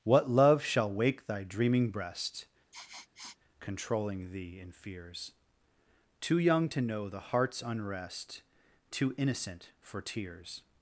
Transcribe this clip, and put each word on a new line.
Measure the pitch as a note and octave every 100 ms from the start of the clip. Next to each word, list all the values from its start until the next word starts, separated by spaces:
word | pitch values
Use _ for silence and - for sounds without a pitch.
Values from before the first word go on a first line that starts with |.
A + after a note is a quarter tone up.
What | A2 C3+ C3+
love | B2 C#3+ D3+
shall | - C3 G#2+
wake | G2+ B2 C3 -
thy | G#2
dreaming | F#2+ G2 A#2+ B2 A#2+
breast, | G2+ F2 - - - - _ _ - - - - - - - _ _
Controlling | - F#2+ - A2 G#2 F#2+ F2+
thee | F#2+ F2+ F#2
in | F2+
fears? | - G#2 F2+ E2+ F2 - _ _ _ _ _ _ _ _ _
Too | - E3+
young | E3+ E3 E3
to | D3
know | A#2+ G#2+ G2+
the | G2
heart's | - B2 B2+ -
unrest, | A#2+ A2+ G2+ F#2+ F2+ - - - _ _ _ _ _
Too | - C3+ -
innocent | C#3 A#2+ - - - _
for | - G2+
tears! | - A2+ F#2+ E2+ F2 - _ _